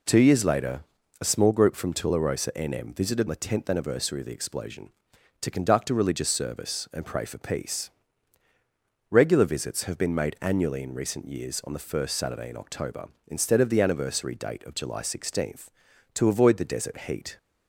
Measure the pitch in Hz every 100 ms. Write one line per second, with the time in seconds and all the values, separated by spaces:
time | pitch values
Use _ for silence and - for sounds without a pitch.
0 | - 113 131 135 95 69 64 65 - _
1 | _ _ - - 107 110 104 - 92 85
2 | 87 85 78 69 - - 78 64 58 -
3 | 98 117 101 78 - 107 - 87 71 64
4 | - 71 60 60 - 69 55 57 50 _
5 | _ _ _ _ - - 90 110 - 120
6 | 98 82 - - 64 58 - - - -
7 | - 64 57 - - 80 - - - _
8 | _ _ _ _ _ _ _ _ _ _
9 | _ 107 156 165 90 73 - - - 82
10 | 90 82 76 - 92 98 82 67 65 64
11 | 67 - - 65 64 65 - 71 - 78
12 | 65 - 67 58 60 58 - - 65 -
13 | - _ _ 117 - 113 123 110 98 78
14 | 67 - 67 60 53 57 - - 64 53
15 | - - - - 64 - - _ _ _
16 | _ - 110 104 123 110 85 60 - -
17 | - 67 - - _ _